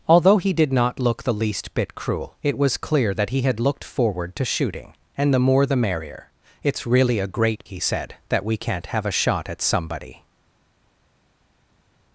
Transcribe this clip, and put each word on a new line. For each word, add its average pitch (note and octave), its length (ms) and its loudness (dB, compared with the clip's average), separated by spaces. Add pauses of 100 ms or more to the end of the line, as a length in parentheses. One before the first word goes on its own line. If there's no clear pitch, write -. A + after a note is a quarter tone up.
Although F3 300 6
he F#3+ 160 0
did C3 200 2
not B2 260 0
look A#2+ 240 0
the A#2+ 100 0
least G#2+ 400 -4
bit - 220 -2
cruel, D#2+ 480 -4
it C3+ 140 -2
was C#3 200 0
clear A#2+ 360 0
that G#2 160 -2
he C3 120 -2
had A#2+ 180 0
looked - 240 0
forward F2+ 520 -2
to C3 100 -2
shooting F#2 500 -4 (220)
and C#3+ 160 2
the C3 60 4
more C3 260 4
the C3 100 -2
merrier. F2 540 -2 (340)
"It's - 240 -2
really B2 320 4
a G2 80 -2
great," A2+ 380 -2
he F#2 180 -12
said, - 340 -4 (140)
"that A2 160 0
we A2+ 120 0
can't F#2 300 -4
have G#2+ 200 -4
a G2+ 40 0
shot F#2 380 -2
at - 140 -8
somebody." D#2 640 -4 (1900)